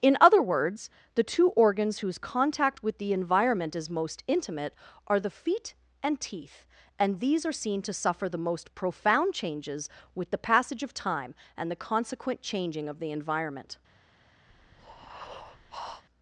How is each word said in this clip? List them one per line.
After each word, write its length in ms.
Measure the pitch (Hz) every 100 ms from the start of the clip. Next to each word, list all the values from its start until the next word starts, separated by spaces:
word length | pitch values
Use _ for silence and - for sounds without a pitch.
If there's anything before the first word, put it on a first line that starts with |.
In 160 | 269 277
other 220 | 349 403
words, 480 | 208 151 156 214 - _ _
the 100 | -
two 260 | 226 - 349
organs 500 | - 220 202 214 208
whose 200 | 196 -
contact 640 | - 247 285 294 269 -
with 140 | 214 -
the 160 | 202
environment 600 | 190 175 185 247 214 160 165
is 140 | 156
most 340 | 165 160 - -
intimate 460 | 349 - 151 147 _ - - -
are 120 | 202
the 100 | 190
feet 440 | - - 440 - - _ _
and 160 | 277 285
teeth, 460 | - 180 143 - _ _ _ _
and 200 | 202 190
these 260 | 254 311 320
are 80 |
seen 280 | - 220 202
to 100 | 196
suffer 340 | 185 196 175 190
the 100 | 170
most 380 | 170 170 - -
profound 580 | 185 - 208 233 381
changes 540 | - 175 151 147 147 - - -
with 160 | - 175
the 60 | -
passage 460 | - 226 254 240
of 100 | 277
time 400 | - 202 156 127 - - -
and 160 | 165
the 40 | 175
consequent 680 | - 220 233 - - 240
changing 480 | - 196 180 156 147
of 100 | 151
the 120 | 160
environment. 680 | 151 151 156 160 139 - - _ _ _ _ _ _ _ - _ - - - - - - - - - _ - - - _ _